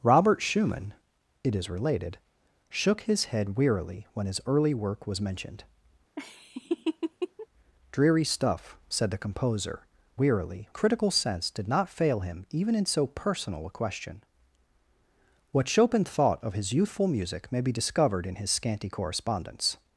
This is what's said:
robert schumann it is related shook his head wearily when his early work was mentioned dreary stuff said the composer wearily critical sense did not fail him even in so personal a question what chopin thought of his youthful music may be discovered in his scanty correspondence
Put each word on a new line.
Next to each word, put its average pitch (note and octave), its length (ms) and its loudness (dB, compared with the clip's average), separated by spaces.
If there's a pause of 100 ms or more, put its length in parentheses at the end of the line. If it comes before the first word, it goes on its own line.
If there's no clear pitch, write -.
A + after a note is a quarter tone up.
robert E3 380 6
schumann A2 540 -2 (480)
it A#2 120 0
is F2+ 140 -2
related G2 480 -2 (520)
shook - 320 0
his G#3+ 240 0
head G2+ 300 -2
wearily G#2+ 600 0
when G#2 100 -2
his F#2+ 220 -4
early D3 260 2
work G#2 320 -4
was G2 160 -4
mentioned F#2+ 420 -6 (2250)
dreary D#3+ 320 4
stuff - 540 -2 (100)
said G#2+ 240 0
the G2 60 -2
composer G#2+ 680 -2 (320)
wearily G#2 540 0
critical G#3+ 380 2
sense G2+ 400 0
did F#2 180 -6
not E3+ 220 0
fail C#3+ 300 2
him F#2 320 -6
even G#3 240 0
in G#3 100 2
so C#3+ 220 0
personal F#2+ 580 -4
a E2 60 -8
question G#2+ 520 -6 (1300)
what C3+ 160 2
chopin A3+ 380 4
thought - 380 2
of A2 100 -4
his G2 200 -2
youthful G3 340 2
music F#2 440 -4
may B2 100 0
be B2+ 100 0
discovered A2+ 560 0
in F#2 80 -6
his G2+ 160 -4
scanty G#2+ 380 -2
correspondence - 880 -4 (200)